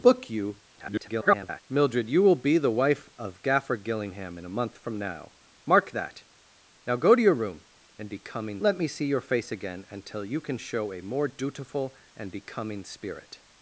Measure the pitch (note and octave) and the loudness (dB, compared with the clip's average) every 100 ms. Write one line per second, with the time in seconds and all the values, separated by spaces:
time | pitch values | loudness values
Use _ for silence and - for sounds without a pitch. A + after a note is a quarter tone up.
0 | A#3+ B3+ - A2 G2+ G2+ _ _ - G2+ | 8 6 0 -4 -4 -6 _ _ -8 -8
1 | - A2 D3 G3 - - _ C3+ C#3+ A#2+ | -4 2 4 4 2 -12 _ 2 2 2
2 | A2 D3+ G3+ D3+ C#3 E3 C#3 A2+ C#3 C#3+ | 2 6 6 6 4 4 2 2 2 2
3 | - - G#2+ F2+ C3+ C3+ - A#2 G#2 A2 | -4 -10 -10 -6 0 0 0 -4 -2 -4
4 | G#2 F#2+ F#2 F2 F2 G#2 A#2 - - G#2+ | -4 -8 -10 -10 -6 -4 -4 -6 -8 -6
5 | G2+ D#2+ D#2 _ _ _ - F#3+ - A#2 | -6 -8 -14 _ _ _ 2 2 4 -8
6 | D#2+ - - _ _ _ _ _ - B2 | -8 -12 -20 _ _ _ _ _ -4 2
7 | D#3+ B3 A3 C3+ G#2+ D#2+ - _ _ - | 6 6 6 4 -2 -6 -18 _ _ -14
8 | G#2 G2+ - A#2 G#2+ G2+ G#3 F3+ D#3 - | -10 -10 -10 -8 -8 0 0 2 -2 -2
9 | C#3+ C3+ - B2 - G2+ G2 F2+ F#2+ G2+ | 0 0 0 -2 -2 -8 -6 -8 -10 -12
10 | - G#2+ G2+ D3 - B2 - A#2+ G#2+ F#2 | -10 -8 -6 -6 -6 -8 -4 -4 -4 -6
11 | F#2 C3+ C#3+ - C#3 C3+ C3 C#3+ C3 - | -6 -2 -2 -2 -6 -6 -8 -6 -6 -8
12 | - - G2+ G2 - - A2 G#2 F2+ - | -20 -12 -10 -10 -10 -8 -8 -8 -12 -10
13 | G2+ D2+ - - _ _ | -10 -10 -14 -20 _ _